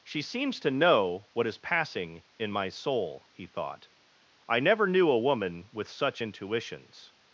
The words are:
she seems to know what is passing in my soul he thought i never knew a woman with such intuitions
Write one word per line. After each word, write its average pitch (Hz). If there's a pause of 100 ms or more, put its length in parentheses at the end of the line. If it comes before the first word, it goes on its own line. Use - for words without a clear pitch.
she 151
seems 262
to 147
know 113
what 117
is 107
passing 92 (140)
in 104
my 101
soul 95
he 90
thought 73 (600)
i 117
never 208
knew 185
a 123
woman 101
with 107
such -
intuitions 101 (200)